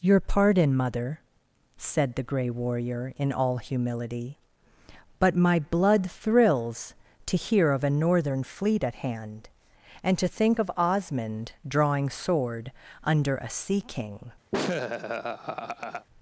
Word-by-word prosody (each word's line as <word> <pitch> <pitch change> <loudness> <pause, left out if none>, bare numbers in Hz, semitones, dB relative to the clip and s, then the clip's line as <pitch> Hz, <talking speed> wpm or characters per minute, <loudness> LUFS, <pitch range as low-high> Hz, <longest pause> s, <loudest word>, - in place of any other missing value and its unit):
"Your 195 +1 +7
pardon, 185 -7 +4
mother," 125 +3 -2 0.6
said 140 -6 -1
the 130 - -3
grey 130 0 -2
warrior, 120 +1 -4
in 140 -1 0
all 130 -1 0
humility, 120 0 -4 0.8
"but 185 -2 +5
my 175 -1 +5
blood 185 +5 +3
thrills 170 - +2 0.3
to 185 - +2
hear 185 -4 +3
of 135 -1 +1
a 145 - +2
Northern 150 -3 +2
fleet 210 +11 -1
at 125 -1 -2
hand, 110 -4 -8 0.5
and 185 0 +2
to 180 - +2
think 225 +5 +2
of 215 -5 0
Osmond 135 - -1 0.2
drawing 145 0 +2
sword 125 -6 -2 0.3
under 145 -3 +2
a 115 - -9
Sea 195 - -2
King." 115 - -10
140 Hz, 120 wpm, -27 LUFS, 120-180 Hz, 0.8 s, Your